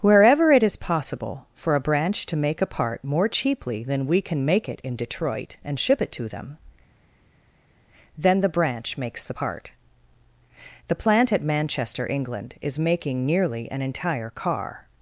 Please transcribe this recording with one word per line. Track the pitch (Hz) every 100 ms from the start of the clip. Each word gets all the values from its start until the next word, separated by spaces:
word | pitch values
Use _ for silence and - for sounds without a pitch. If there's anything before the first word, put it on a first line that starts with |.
Wherever | 202 208 214 294 330
it | 269
is | 214 -
possible | - 165 - 127 110 135 -
for | _ 165
a | 143
branch | 143 147 165 208
to | -
make | 156 147 156
a |
part | 190 - 120 113
more | 139 147 220
cheaply | - 269 277 - 110
than | 120 139 135
we | 180
can | - 151
make | 135 196 170
it | 127
in | 131
Detroit | 120 120 - 135 107 - -
and | - 143
ship | - 269
it | 120
to | - 113
them, | 98 - 151 - _ _ _ _ _ _ _ _ _ _ _ _ _ _ -
then | 180 190
the | 185
branch | 165 156 120 - -
makes | 120 -
the | -
part. | - 131 82 - _ _ _ _ _ _ _ _ - - - -
The |
plant | 170 226 214 254
at | 202
Manchester, | 151 151 156 - 117 - -
England, | 139 123 113 107 -
is | - 135
making | 165 170 147 127
nearly | 131 175 175 117 117
an | 135
entire | 135 131 180 135 113
car. | - 185 127 95 - - _